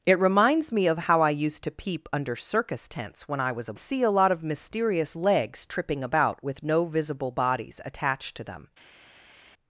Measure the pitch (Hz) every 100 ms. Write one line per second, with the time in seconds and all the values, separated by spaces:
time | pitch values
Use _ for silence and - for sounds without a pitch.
0 | - 185 190 196 226 320 311 220 180 160
1 | 170 165 156 147 151 - 156 - 202 160
2 | - 147 135 120 - 214 233 123 - -
3 | 104 - - 143 127 117 113 104 - 269
4 | 233 196 190 170 160 147 - 220 226 175
5 | 151 165 190 180 110 - - - 170 143
6 | 127 156 131 - 139 135 151 160 175 156
7 | 151 139 131 127 127 127 - - - -
8 | 143 135 - - - 87 - _ - -
9 | - - - - - _